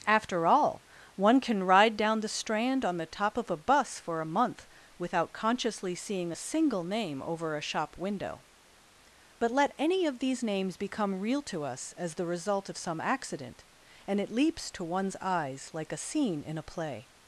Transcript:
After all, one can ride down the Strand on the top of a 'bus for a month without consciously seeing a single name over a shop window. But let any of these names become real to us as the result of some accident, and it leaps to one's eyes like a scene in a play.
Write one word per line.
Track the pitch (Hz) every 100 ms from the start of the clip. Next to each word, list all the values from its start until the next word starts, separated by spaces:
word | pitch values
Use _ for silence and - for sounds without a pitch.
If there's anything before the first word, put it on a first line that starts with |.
| -
After | 214 - 180 165
all, | 254 269 - - - -
one | - 202 262
can | - 208
ride | 185 190 226
down | 214 214 220
the | 214
Strand | - - 214 247 269
on | 214 175
the |
top | 160 - 208 240
of | -
a | 160
'bus | 190 285 233 -
for | - 160
a | 160
month | 180 240 - - - - -
without | 175 180 160
consciously | - 220 247 233 - 185
seeing | 175 - 190 170
a |
single | 160 - 311 311 208
name | 170 214 190 135
over | - 165 165 151
a |
shop | - 185 151 -
window. | 185 196 110 - - - - - - - - - - -
But | 233
let | 262 285 -
any | 302 381
of | 320 247
these | 262 254
names | 226 196 190 -
become | 196 - 202 185
real | 208 277
to | 277 180
us | 143 127 - -
as | 175
the | 160 170
result | 175 208 196 196
of | 170
some | - 160
accident, | 143 262 - 170 123 - - - - - -
and | 202
it | 196
leaps | 220 311 320 -
to | -
one's | 165 185 196 -
eyes | 190 180 143 135 -
like | 160 156
a | 151
scene | - 311 254 151
in | - 156
a |
play. | - - 156 110 117 -